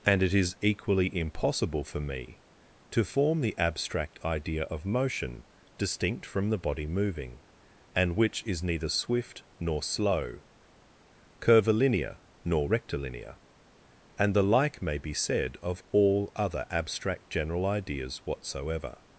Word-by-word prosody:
And 100 -2 +6
it 95 0 +2
is 90 -3 +3
equally 100 -2 +2
impossible 80 -2 -1
for - - -7
me 65 -4 -7 0.5
to 115 - +2
form 150 - +2
the 115 -4 -1
abstract 85 -2 -1
idea 80 0 -2
of 80 0 -6
motion 110 - -1 0.3
distinct - - -1
from 100 +2 -1
the 110 -2 +1
body 75 -2 -3
moving, 80 -8 -3 0.5
and 90 -2 +3
which 115 +1 +2
is 90 -5 -2
neither 85 -3 -1
swift 120 +7 -1
nor 80 -3 -2
slow, - - 0 1.0
curvilinear 115 +3 +5 0.3
nor 80 -4 +1
rectilinear; 65 -4 -3 0.8
and 100 -1 +3
the 100 -2 +5
like 125 +9 +3
may 75 -1 -1
be 75 +1 -7
said - - 0
of 90 +1 -5
all 100 0 +5
other 105 -4 -2
abstract 85 -2 -3
general 85 +3 -1
ideas 75 -11 -3
whatsoever. 80 +3 -5
90 Hz, 130 wpm, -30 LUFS, 75-105 Hz, 1.0 s, And